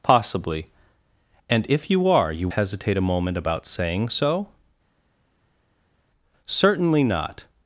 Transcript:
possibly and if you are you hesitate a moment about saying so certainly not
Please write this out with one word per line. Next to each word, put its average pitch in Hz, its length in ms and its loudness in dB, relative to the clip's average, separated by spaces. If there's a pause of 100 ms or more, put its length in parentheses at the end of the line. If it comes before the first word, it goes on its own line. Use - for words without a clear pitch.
possibly 85 600 2 (800)
and 117 220 0
if 151 220 0
you 185 180 2
are 107 220 4
you 87 200 -4
hesitate 101 440 -2
a 92 160 0
moment 90 240 -2
about 82 300 -4
saying 90 420 -2
so 160 400 -2 (2000)
certainly 175 580 2
not 85 400 -2 (200)